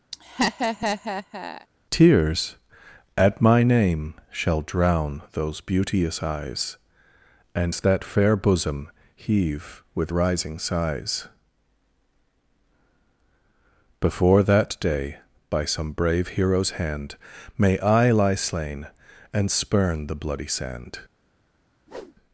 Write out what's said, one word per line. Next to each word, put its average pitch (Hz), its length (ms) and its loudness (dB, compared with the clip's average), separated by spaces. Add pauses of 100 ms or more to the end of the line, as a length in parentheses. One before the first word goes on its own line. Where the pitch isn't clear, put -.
(1900)
Tears, 90 640 4 (600)
at 98 240 4
my 113 220 6
name, 92 520 2 (160)
shall 80 300 -2
drown 78 600 0 (100)
those 78 280 -6
beauteous 92 600 -2
eyes, 76 540 -6 (800)
And 87 200 0
that 95 300 0
fair 104 320 2
bosom 82 560 0 (240)
heave 85 680 -2 (120)
with 85 180 -2
rising 87 480 -2
sighs! 80 680 -4 (2750)
Before 92 420 4
that 101 380 2
day, 73 380 -4 (300)
by 78 160 -2
some 78 280 -6
brave 85 360 0
hero's 95 420 0
hand 73 460 -8 (400)
May 95 220 4
I 113 320 4
lie 101 240 4
slain, 73 520 -6 (460)
and 101 180 0
spurn 85 560 0
the 76 80 -6
bloody 73 320 -6
sand. 62 520 -10 (1300)